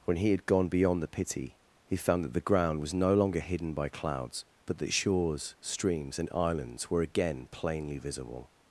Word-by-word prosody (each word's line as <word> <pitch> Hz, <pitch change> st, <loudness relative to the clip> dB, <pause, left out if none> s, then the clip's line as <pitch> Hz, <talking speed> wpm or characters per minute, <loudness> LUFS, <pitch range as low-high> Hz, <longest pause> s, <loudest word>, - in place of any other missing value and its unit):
When 90 Hz, -, +2 dB
he 105 Hz, +4 st, +3 dB
had 95 Hz, -1 st, +1 dB
gone 95 Hz, -2 st, +4 dB
beyond 90 Hz, -1 st, +4 dB
the 75 Hz, -, -3 dB
pity, 65 Hz, -, -5 dB, 0.3 s
he -, -, -2 dB
found 90 Hz, -1 st, +2 dB
that 75 Hz, -, -6 dB
the -, -, 0 dB
ground 85 Hz, -6 st, +3 dB
was 75 Hz, +2 st, -4 dB
no 95 Hz, +1 st, +4 dB
longer 100 Hz, -4 st, +4 dB
hidden 85 Hz, -1 st, -4 dB
by 75 Hz, -1 st, -2 dB
clouds, 65 Hz, -5 st, -5 dB, 0.2 s
but -, -, -3 dB
that -, -, -2 dB
shores, 85 Hz, -7 st, +2 dB
streams, 75 Hz, -7 st, -1 dB
and 85 Hz, 0 st, -3 dB
islands 80 Hz, -8 st, -1 dB
were 85 Hz, -, +3 dB
again 80 Hz, -5 st, -1 dB
plainly 75 Hz, -3 st, -4 dB
visible. 65 Hz, -3 st, -8 dB
85 Hz, 195 wpm, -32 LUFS, 75-90 Hz, 0.3 s, gone